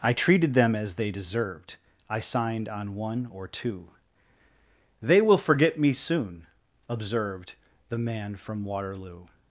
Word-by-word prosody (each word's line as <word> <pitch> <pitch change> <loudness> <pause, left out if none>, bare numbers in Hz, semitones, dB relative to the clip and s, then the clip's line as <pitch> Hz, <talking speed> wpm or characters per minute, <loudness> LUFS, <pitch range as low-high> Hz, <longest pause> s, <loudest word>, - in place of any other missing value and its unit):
'I 115 +1 +3
treated 170 +1 +4
them 120 -3 +5
as 105 -4 -5
they 105 +2 -2
deserved 100 -2 -5 0.3
'I 110 - -2
signed 115 -2 -1
on 105 -1 -8
one 110 +4 -5
or 95 -1 -12
two! 90 -8 -7 1.1
'They 180 +6 +7
will 210 -2 +7
forget 155 -1 +3
me 145 -2 +4
soon,' 125 - -1 0.4
observed 105 -5 -4 0.4
The 115 - -4
Man 110 -3 -5
from 105 +1 -8
Waterloo. 95 -3 -8
110 Hz, 140 wpm, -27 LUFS, 100-120 Hz, 1.1 s, They